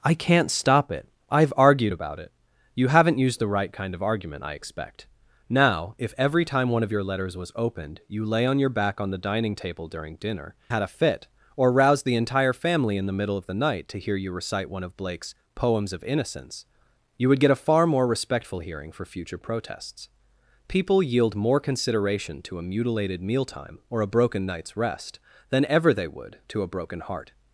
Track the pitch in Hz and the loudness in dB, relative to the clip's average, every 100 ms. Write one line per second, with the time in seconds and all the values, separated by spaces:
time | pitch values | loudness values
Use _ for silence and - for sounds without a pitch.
0 | - 165 - 170 - - - 139 - 73 | 2 0 4 4 4 0 4 4 2 -8
1 | - _ _ 147 151 - 135 139 110 87 | -10 _ _ 2 4 8 8 8 2 -2
2 | 80 76 82 _ _ _ _ - 127 160 | -8 -10 -16 _ _ _ _ 0 6 6
3 | 165 131 131 120 107 101 98 - 95 90 | 6 4 2 2 -2 0 -2 -6 -8 -4
4 | 98 110 82 71 69 73 - - - - | -2 -2 -4 -10 -10 -12 -12 -12 -12 -14
5 | - _ _ _ _ 127 139 85 87 - | -20 _ _ _ _ 4 4 2 -6 -8
6 | 117 - 139 165 160 135 127 117 110 107 | -8 -2 0 0 0 0 0 0 0 -2
7 | 98 95 95 90 87 - 120 - 76 78 | -2 -4 -6 -8 -10 -4 -4 -4 -12 -14
8 | _ 104 110 110 127 139 135 113 101 98 | _ -6 -2 0 2 2 0 0 -2 -2
9 | 98 95 98 107 113 101 90 82 82 85 | -6 -4 -2 -2 -2 -4 -8 -8 -10 -10
10 | 78 80 104 95 76 - _ 113 98 - | -12 -8 -8 -8 -10 -18 _ -4 -4 0
11 | 160 92 - _ _ - 127 127 135 143 | -2 -2 -10 _ _ 0 4 6 6 4
12 | 131 117 117 135 131 123 165 170 117 98 | 2 -2 0 0 0 0 -2 0 0 0
13 | 98 95 101 101 - 98 147 98 - 101 | -2 -2 -2 -4 -4 -4 -2 -4 -8 -8
14 | 107 98 95 90 - 101 95 95 90 - | -4 -4 -4 -8 -6 -6 -6 -8 -10 -8
15 | 92 87 - - _ - 120 113 101 90 | -8 -8 -14 -18 _ -2 0 2 -2 -6
16 | - 147 - - 65 - - _ _ _ | -4 -4 -4 -10 -14 -18 -20 _ _ _
17 | _ - 127 135 139 135 - 156 170 139 | _ 0 4 6 6 4 4 4 4 4
18 | 127 113 - 120 - 92 85 76 76 - | 2 0 -2 -4 -4 -10 -8 -10 -12 -12
19 | 92 90 82 87 - 113 - - - - | -12 -10 -10 -10 -6 -8 -8 -14 -14 -18
20 | - _ _ _ _ _ - 190 190 196 | -20 _ _ _ _ _ -4 -2 2 2
21 | 156 120 113 101 110 139 147 131 - 113 | 4 2 2 2 2 2 0 -4 0 0
22 | 101 101 - 85 - 90 90 101 120 113 | 0 -2 -6 -12 -12 -10 -6 -4 -2 -2
23 | 98 92 95 127 127 71 - - _ 117 | -2 -4 -4 -4 -4 -10 -16 -20 _ -4
24 | 101 113 120 101 95 85 - - 113 73 | 0 2 2 0 -4 -6 -10 -4 -4 -4
25 | - - _ _ _ 131 139 160 165 101 | -12 -18 _ _ _ 0 4 4 6 4
26 | 85 67 55 - - 110 92 92 82 87 | -2 -8 -16 -18 -8 -4 -4 -6 -6 -10
27 | - 87 - _ _ | -8 -10 -10 _ _